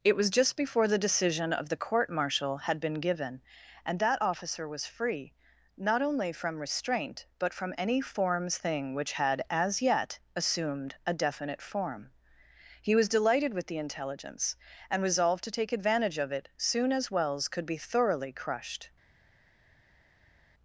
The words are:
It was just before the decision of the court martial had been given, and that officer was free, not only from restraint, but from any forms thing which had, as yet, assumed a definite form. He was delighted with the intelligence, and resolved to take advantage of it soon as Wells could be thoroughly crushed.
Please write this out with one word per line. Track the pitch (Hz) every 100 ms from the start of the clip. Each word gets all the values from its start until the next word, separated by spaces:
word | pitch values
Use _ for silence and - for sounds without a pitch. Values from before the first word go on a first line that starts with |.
It | 202
was | 196 208
just | 233 262 -
before | 277 233 220
the | 208
decision | 196 - 180 160 165
of | 165 151
the | 160
court | - 233 -
martial | 165 139 - 139 139
had | - 160
been | 156
given, | 156 170 170 131 127 - - - -
and | - 175
that | 214 262
officer | 208 170 - - 156
was | 147 -
free, | - 240 160 135 _ _ _ _ -
not | 196 233
only | 285 285 185
from | 160 170 160
restraint, | 147 - - 240 147 - - _
but | 180
from | - 185 -
any | 190 262
forms | 262 - 185 175 180
thing | - 175 151 135
which | 139 147
had, | - 139 135 -
as | 165 185 196
yet, | 254 175 - - _ 180
assumed | - - 156 139 135 -
a | -
definite | 165 151 - 143 -
form. | - 208 175 113 123 - _ - - - - -
He | -
was | 220 214
delighted | 220 214 262 285
with | 190 -
the | 160
intelligence, | 151 - 139 139 139 - - - - - -
and | 190
resolved | 190 180 170 180
to | -
take | - 220
advantage | 220 196 226 220 151
of | 139
it | 139 - -
soon | - 233 254
as | 262 254
Wells | 190 151 143 -
could | - 160
be | 160
thoroughly | - 233 233 151 135
crushed. | 131 - 123 - - - _ _ _ _ _ _ _ _ _ _ _ _ _ _ _ _ _